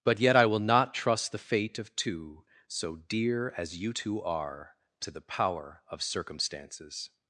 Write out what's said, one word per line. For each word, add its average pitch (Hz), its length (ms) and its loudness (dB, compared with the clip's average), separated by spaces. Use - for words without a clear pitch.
But 113 160 4
yet 127 160 6
I 123 100 10
will 107 140 2
not 117 340 4
trust - 380 0
the 110 60 -8
fate 110 400 -2
of 110 180 -10
two, 80 500 -6
so 82 300 -8
dear 120 480 0
as 87 200 -6
you 107 160 -4
two 107 320 -4
are, 76 500 -6
to - 100 -8
the 78 120 -14
power 82 680 -2
of - 120 -8
circumstances. - 1080 -8